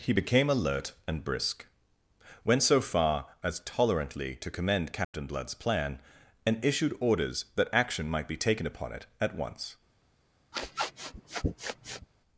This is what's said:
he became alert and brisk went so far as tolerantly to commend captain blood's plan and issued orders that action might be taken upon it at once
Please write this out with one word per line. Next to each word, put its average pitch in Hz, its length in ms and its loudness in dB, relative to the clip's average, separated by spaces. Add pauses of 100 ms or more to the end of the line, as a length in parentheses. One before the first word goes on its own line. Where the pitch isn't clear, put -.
he 123 120 0
became 123 380 4
alert 76 440 2 (160)
and 80 160 -4
brisk - 420 -4 (760)
went 127 180 4
so 139 160 6
far 78 460 2 (180)
as 87 160 -2
tolerantly 73 800 0
to - 120 -8
commend 90 440 0
captain 78 340 -6
blood's 69 280 -6
plan 73 460 -2 (440)
and 110 180 0
issued 143 380 2
orders 85 460 0 (100)
that 101 160 4
action 95 360 0
might 78 200 -2
be 80 80 -4
taken 110 280 0
upon 67 280 -6
it - 140 -12 (120)
at 107 160 -2
once - 400 -8 (2500)